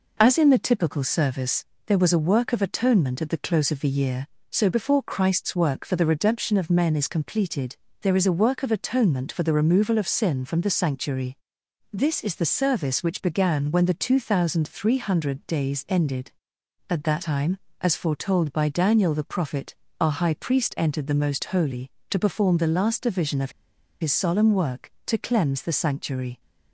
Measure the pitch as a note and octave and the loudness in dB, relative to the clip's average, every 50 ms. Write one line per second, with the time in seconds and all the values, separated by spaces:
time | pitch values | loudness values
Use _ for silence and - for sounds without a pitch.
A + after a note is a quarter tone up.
0 | _ _ _ _ G#3+ B3 - - D#4 D4 C4+ - - - B3 - F3 C#3+ - D3 | _ _ _ _ 4 4 6 6 6 6 4 4 4 0 0 0 0 -2 -2 -4
1 | C3+ - - - D3 C3 C3 C3+ C3 B2+ - - - _ _ _ _ - G#3 F3+ | -4 -2 0 0 0 0 0 -4 -4 -4 -4 -6 -8 _ _ _ _ 0 2 2
2 | F#3 E3 F3 E3 D3+ E3 G3+ A#3 A#3+ - - F#3+ G3+ G3 - - - B3+ B3 G3 | 4 4 2 2 2 2 2 2 2 0 0 -2 -2 -4 -2 -2 2 4 4 4
3 | C#3+ B2+ B2+ - D#3 D#3 - - - - E3+ D#3+ D3 - D3+ C#3 - C#3+ C3+ C#3 | 2 2 -2 -4 -4 -4 -4 -6 -2 0 0 0 2 0 -2 -2 -2 -2 0 0
4 | C#3 C3 B2+ B2+ C#3+ _ - - - _ - - A3 F#3+ E3+ A#3 - - C#4+ C#4 | 0 0 -2 -4 -6 _ -14 -20 -20 _ -4 0 0 0 0 0 0 2 0 0
5 | - - - - F#3+ F#3+ F#3 - _ - - F3+ E3+ D3+ C3+ - - - F#3 E3 | 0 -4 -2 0 0 0 0 -2 _ -4 -2 0 0 0 0 -2 -4 -4 0 0
6 | E3+ D#3 D#3+ D3 - G#3 A#3 - - - G#3 G3 E3 - F3 F3 F3 E3 D#3 D3 | 2 2 2 2 2 0 0 0 -2 0 0 0 2 2 2 2 2 2 0 0
7 | C#3+ - - E3 D3 - - A3 G3+ E3+ - C#3+ C3 B2 - _ _ - - _ | -2 -2 -2 -4 -4 -2 -2 -4 -2 -2 -2 -6 -6 -6 -8 _ _ -20 -20 _
8 | - G3 F#3 F#3+ F3 G3 E3+ E3+ G#3 B3 C4 - - A3 A3 F#3+ - - - B3+ | 0 2 2 2 2 2 2 2 2 0 2 -2 -2 -2 -2 -2 -2 -4 0 2
9 | A#3+ F3+ C#3 B2+ C3 C#3+ - - D#3+ D#3+ D3+ D3+ D3+ D#3+ F3 G3 G#3+ A3 A3+ A3 | 2 2 2 0 -4 -6 -4 -2 0 2 2 2 4 4 4 4 2 2 0 0
10 | G3 - - - A3+ F3+ C#3+ B2+ B2+ - - E3 F3 G#3 - - F#3 D#3 C#3 B2+ | 0 -2 -2 -2 0 0 0 -2 -4 -2 -2 -2 0 0 -2 0 0 -2 -2 -4
11 | - D3+ C3 C3 C3 B2+ C3 _ _ _ _ _ _ _ _ _ _ _ - F#3 | -4 -4 -2 -2 -4 -6 -8 _ _ _ _ _ _ _ _ _ _ _ -4 -2
12 | B3+ D#4 D#4+ - - G#3 - - E3+ - - - C4+ C#4 C4+ F#3 D3+ C3+ C3 - | 0 0 0 -2 -4 -6 -2 -2 -2 -2 0 -2 0 0 0 0 -2 -2 -4 -2
13 | - E3 - - - D3+ D3+ - F#3+ F3+ D#3 C#3+ C#3+ D3 D#3 F3+ F3 F3 F3 _ | -2 -4 -4 -2 -6 -4 0 0 0 2 2 0 0 0 2 2 2 2 0 _
14 | - - C4 C4+ - - G#3 F3+ F3 E3 - E3 D#3 - - - - G#3+ B3+ C4 | 0 0 0 0 2 0 0 2 2 0 0 0 -2 -2 -6 -4 0 0 0 0
15 | - - F#3 E3+ C#3 C#3+ C3+ C#3 _ - E3+ D3 C#3 C3+ C#3 C#3 - - F#3+ F3+ | 0 0 0 0 0 -2 -4 -4 _ -4 -2 -2 -2 -2 -4 -6 -4 -2 0 0
16 | E3 C3+ C3 B2+ C3+ - _ _ _ _ _ _ _ _ _ _ _ - F3 D3+ | 0 0 -2 -4 -6 -10 _ _ _ _ _ _ _ _ _ _ _ -4 -4 -2
17 | - D#3 D3+ D#3 - E3 D3 C#3 C#3+ D#3 F#3+ - - - - _ - F3 - - | 0 -2 -2 -2 -2 -2 -2 0 0 0 -2 -4 -8 -20 -12 _ -2 -2 -2 0
18 | - E3 D3+ _ - - F#3+ F3+ E3 D3 - D#3 D3+ D3+ C#3+ E3+ F3+ G3+ A3+ A3 | -2 -2 -2 _ -2 0 0 0 0 0 0 0 -2 0 0 0 2 4 4 4
19 | G3 E3+ D3 D3+ C#3+ _ - F#3+ D#3+ - - C#3 C3+ - - _ _ _ _ _ | 2 2 0 -2 -4 _ -4 -4 -4 -2 -4 -6 -6 -8 -20 _ _ _ _ _
20 | E3+ D#3 D3 - F3 E3 D#3 _ - - B3+ C4 A#3 - - - E3+ D#3 C#3+ D#3 | 0 0 0 0 0 -2 -2 _ -2 0 0 0 0 -2 -4 -2 -2 0 0 -2
21 | C3+ C#3+ D3 D3 D3 C#3+ C#3 - - - - F#3 E3 C#3 B2+ B2 C3 - _ - | -2 0 0 0 0 0 -2 -4 -6 -2 -2 0 0 0 -4 -6 -8 -12 _ -20
22 | _ _ - F3+ - G3+ - - G#3 F#3 F3 E3 E3+ D#3+ D#3+ F3 G3 A3+ A3+ - | _ _ -2 0 0 0 0 2 2 2 4 2 2 2 2 2 0 0 -2 -2
23 | - A#3+ F3+ F#3+ D#3+ - C#3+ C3+ C3+ - - _ _ _ _ _ _ _ _ _ | -4 -2 -2 0 -2 0 0 -2 -2 -4 -8 _ _ _ _ _ _ _ _ _
24 | E3 D3+ - - - E3+ F3 G#3 G#3+ A3 G#3 F#3+ E3 C3+ B2 - - - - - | -4 -2 -2 0 0 0 2 4 2 4 2 2 0 -2 -4 -6 -12 -20 -20 -16
25 | _ - A3+ A3 - - B3 A3 E3 C#3 C3+ - - E3+ D3 - - D3+ C3+ - | _ -4 -4 -4 -2 0 0 2 2 2 0 -2 -4 -4 -4 -2 -2 -2 -2 -4
26 | - - C3+ C3 B2+ B2 B2 _ _ _ _ _ _ _ | -6 -6 -6 -4 -4 -6 -8 _ _ _ _ _ _ _